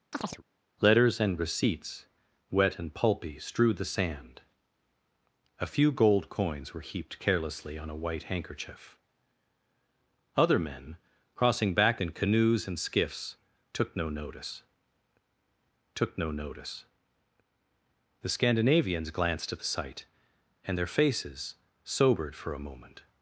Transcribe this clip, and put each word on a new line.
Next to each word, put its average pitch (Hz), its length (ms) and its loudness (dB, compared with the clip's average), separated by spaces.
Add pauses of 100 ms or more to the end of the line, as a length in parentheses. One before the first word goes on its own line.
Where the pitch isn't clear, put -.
(800)
Letters 110 380 6
and 98 180 2
receipts, - 680 -2 (460)
wet 95 280 2
and 82 160 -8
pulpy, 80 460 0
strewed 113 380 0
the 92 60 -4
sand. 78 580 -6 (1160)
A 87 80 -4
few 147 240 2
gold 104 380 4
coins 76 440 -4
were 80 140 -10
heaped - 320 -10
carelessly 78 580 -2
on 76 140 -8
a 78 60 -8
white 82 280 -4
handkerchief. - 720 -10 (1400)
Other 156 220 6
men, 71 360 -6 (400)
crossing 113 400 2
back 107 260 4
in 85 120 -2
canoes 110 560 2
and 90 120 -6
skiffs, - 580 -2 (360)
took - 240 -2
no 80 140 -2
notice 71 500 -10 (1300)
took - 240 -2
no 80 140 -2
notice. 73 500 -10 (1400)
The 92 80 -4
Scandinavians 113 840 4
glanced 85 420 0
at - 80 -8
the - 60 -14
sight, - 420 -6 (600)
and 90 120 -2
their 87 80 0
faces 120 680 0 (280)
sobered 85 500 2
for 80 200 -8
a 71 120 -8
moment. 65 360 -16 (200)